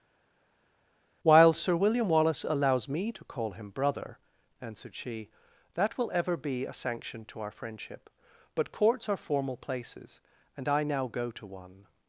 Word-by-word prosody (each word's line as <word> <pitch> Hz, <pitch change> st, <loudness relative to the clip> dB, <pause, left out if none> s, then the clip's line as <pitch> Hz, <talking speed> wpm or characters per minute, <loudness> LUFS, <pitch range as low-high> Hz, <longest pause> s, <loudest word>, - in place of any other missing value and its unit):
"While 160 Hz, +1 st, +10 dB
Sir 170 Hz, +2 st, +1 dB
William 215 Hz, +4 st, +2 dB
Wallace 160 Hz, -3 st, +3 dB
allows 140 Hz, -3 st, +1 dB
me 180 Hz, +11 st, -2 dB
to 190 Hz, -7 st, -16 dB
call 115 Hz, -8 st, -5 dB
him 100 Hz, +2 st, -12 dB
brother," 140 Hz, +7 st, -3 dB, 0.4 s
answered 110 Hz, -3 st, -11 dB
she, 110 Hz, -4 st, -8 dB, 0.5 s
"that 205 Hz, +5 st, +1 dB
will 245 Hz, -2 st, -1 dB
ever 175 Hz, 0 st, 0 dB
be 135 Hz, -5 st, -4 dB
a -, -, -10 dB
sanction 115 Hz, -2 st, -4 dB
to 110 Hz, -, -12 dB
our 105 Hz, -1 st, -6 dB
friendship; 110 Hz, -3 st, -11 dB, 0.5 s
but -, -, -1 dB
courts 225 Hz, +1 st, +2 dB
are 200 Hz, -, +1 dB
formal 135 Hz, -4 st, -2 dB
places, 125 Hz, -3 st, -8 dB, 0.3 s
and 135 Hz, +2 st, -4 dB
I 145 Hz, +1 st, +3 dB
now 140 Hz, -3 st, -1 dB
go 120 Hz, +1 st, -4 dB
to 110 Hz, -2 st, -12 dB
one." 95 Hz, 0 st, -16 dB
140 Hz, 160 wpm, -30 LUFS, 115-165 Hz, 0.5 s, While